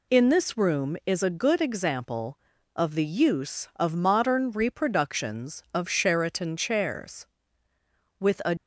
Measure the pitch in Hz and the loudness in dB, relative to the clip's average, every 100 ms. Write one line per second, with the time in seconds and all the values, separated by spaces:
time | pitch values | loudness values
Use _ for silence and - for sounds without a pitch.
0 | _ 254 247 339 - - 190 147 139 165 | _ 4 6 4 2 0 2 2 -2 -4
1 | - 185 185 170 269 339 302 214 175 127 | -2 0 0 0 2 2 0 -2 -2 -2
2 | 123 117 113 - _ _ _ - 165 151 | -4 -4 -4 -10 _ _ _ -2 -2 0
3 | 151 185 311 156 143 - - - 165 165 | -2 2 2 2 -4 -10 -12 -4 -2 2
4 | 180 208 240 254 262 214 226 - 294 190 | 2 2 2 0 -2 -2 -4 -2 0 0
5 | 147 - 117 110 131 - _ 180 175 - | 0 -4 -6 -6 -10 -14 _ -6 -2 0
6 | 190 170 165 - 170 160 - 220 170 - | 0 0 -2 -4 -6 -6 -4 -2 -2 -6
7 | - - - _ _ _ _ _ _ _ | -12 -18 -20 _ _ _ _ _ _ _
8 | _ _ 196 196 - 170 | _ _ -2 2 0 2